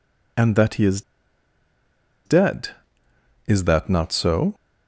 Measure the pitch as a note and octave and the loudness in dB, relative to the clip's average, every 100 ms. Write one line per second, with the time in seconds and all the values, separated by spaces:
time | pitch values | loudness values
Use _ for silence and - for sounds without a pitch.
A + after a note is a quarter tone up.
0 | _ _ _ - A#2 G#2+ G#2+ - G2+ G2 | _ _ _ -2 2 2 0 2 0 0
1 | _ _ _ _ _ _ _ _ _ _ | _ _ _ _ _ _ _ _ _ _
2 | _ _ _ D#3+ F#3 - - - _ _ | _ _ _ 0 0 -4 -16 -18 _ _
3 | _ _ _ _ - G2+ F2 D#2+ - F2+ | _ _ _ _ -2 0 2 0 0 -2
4 | D#2+ - F2 E2 F#3 - _ _ | -2 -2 -2 0 -2 -6 _ _